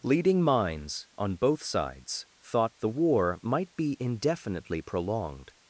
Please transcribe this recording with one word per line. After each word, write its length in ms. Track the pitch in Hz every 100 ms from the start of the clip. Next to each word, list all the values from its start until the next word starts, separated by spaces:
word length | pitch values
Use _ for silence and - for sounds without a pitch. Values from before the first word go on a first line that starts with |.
Leading 380 | - 151 180 185
minds 680 | 160 127 92 78 73 - -
on 200 | - 101
both 260 | 90 127 151
sides 640 | - 101 69 64 - - - _
thought 360 | - 120 113 _
the 100 | 110
war 540 | 123 165 123 87 87
might 340 | 110 139 185 -
be 220 | 151 135
indefinitely 840 | 127 113 143 170 - 87 - 82
prolonged. 720 | - 92 90 110 82 67 67 _